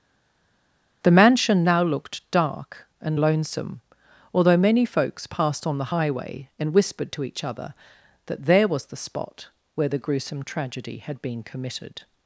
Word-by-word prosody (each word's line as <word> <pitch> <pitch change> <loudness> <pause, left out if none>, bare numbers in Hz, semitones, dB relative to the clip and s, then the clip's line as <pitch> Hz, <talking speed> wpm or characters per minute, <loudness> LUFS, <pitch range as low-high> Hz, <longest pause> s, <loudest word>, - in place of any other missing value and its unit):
The 180 - +7
mansion 210 0 +7
now 175 0 +4
looked 160 -5 -4
dark - - -2
and 155 -1 -3
lonesome, 155 +1 -1 0.5
although 180 -1 +6
many 220 +6 +4
folks 235 - -2
passed 150 -2 -2
on 150 -3 -2
the 135 +5 -4
highway 140 -4 -3
and 155 0 -3
whispered 200 -1 +1
to 145 - -6
each 125 - -7
other - - -8 0.5
that - - -9
there 195 +5 +6
was 145 - -4
the - - -14
spot - - -9 0.3
where 150 -2 0
the 140 +1 -3
gruesome 140 +1 -4
tragedy 135 -3 -8
had 145 -5 -11
been 120 -3 -7
committed. 130 +1 -10
155 Hz, 150 wpm, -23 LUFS, 140-175 Hz, 0.5 s, The